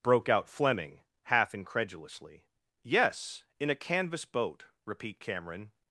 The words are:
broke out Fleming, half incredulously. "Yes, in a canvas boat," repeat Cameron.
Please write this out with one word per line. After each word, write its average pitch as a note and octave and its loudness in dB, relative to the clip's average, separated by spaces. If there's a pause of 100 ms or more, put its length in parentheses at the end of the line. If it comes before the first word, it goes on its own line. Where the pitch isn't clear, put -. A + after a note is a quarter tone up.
broke A#2+ 6
out G#2+ 4
Fleming, B2+ 0 (220)
half A#2 4
incredulously. F2+ -8 (360)
"Yes, C#3+ 0 (160)
in D3 0
a C#3+ 0
canvas E3+ -4
boat," G2+ -4 (200)
repeat G#2 -10
Cameron. F#2 -8 (200)